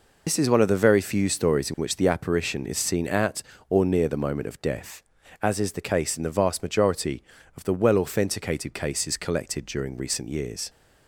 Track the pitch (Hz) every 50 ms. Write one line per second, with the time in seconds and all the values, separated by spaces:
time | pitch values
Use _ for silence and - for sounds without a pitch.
0 | _ _ _ _ _ - - - 147 123 120 117 110 95 101 92 101 113 104 101
1 | - - - 101 98 92 - - - 85 76 71 67 - - - 78 64 - -
2 | 92 92 85 82 - 92 85 85 85 - - 76 65 52 - - - - 95 85
3 | 85 - 95 104 107 101 - - - - - - _ _ 92 95 95 92 92 87
4 | 85 76 73 73 71 71 71 71 64 50 60 - - 80 65 62 - - - -
5 | _ _ _ _ _ - - _ - 107 101 98 104 95 - 90 - - 98 87
6 | 78 - - 82 82 82 78 98 98 92 85 - - 87 - 107 104 98 87 -
7 | - 78 67 - _ _ - - - - _ - - - 92 90 107 117 104 98
8 | 90 - - 107 101 95 - - - - 82 76 - 73 - - - 73 69 -
9 | - 76 - - - - 87 80 - - - 73 67 - - 69 67 67 65 62
10 | 67 64 - - 65 57 73 76 69 60 55 - - - _ _ _ _ _ _
11 | _